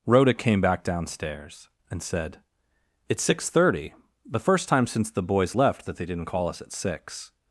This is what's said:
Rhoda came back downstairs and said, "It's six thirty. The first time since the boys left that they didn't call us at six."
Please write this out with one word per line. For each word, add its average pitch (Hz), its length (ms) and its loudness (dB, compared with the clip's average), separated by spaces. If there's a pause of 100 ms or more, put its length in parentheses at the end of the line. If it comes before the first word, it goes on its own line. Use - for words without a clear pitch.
Rhoda 127 280 6
came 107 280 2
back 92 220 2
downstairs 80 840 -6 (200)
and 87 120 -8
said, - 380 -6 (680)
"It's - 160 -2
six - 260 0
thirty. 104 440 2 (300)
The 120 160 -4
first 190 280 2
time 131 180 4
since 110 240 -4
the 98 120 -2
boys 95 340 0
left 123 320 0
that 82 120 -10
they 90 80 -8
didn't 85 220 -6
call 90 220 -2
us 82 120 -10
at - 120 -16
six." - 580 -8 (200)